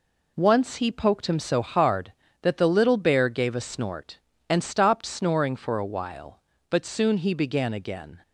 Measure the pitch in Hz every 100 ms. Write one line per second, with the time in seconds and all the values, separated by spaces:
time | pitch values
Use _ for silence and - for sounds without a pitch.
0 | _ _ _ - 190 233 254 - 233 -
1 | 214 202 - 160 - 127 117 180 147 95
2 | 90 _ _ _ 175 175 170 185 233 240
3 | 165 139 127 120 123 120 - - 107 82
4 | - - _ _ _ 170 - - 196 226
5 | - - 180 160 139 131 - 110 101 98
6 | 90 73 78 - _ _ _ 175 - -
7 | 220 208 185 160 143 139 123 107 95 92
8 | 76 85 _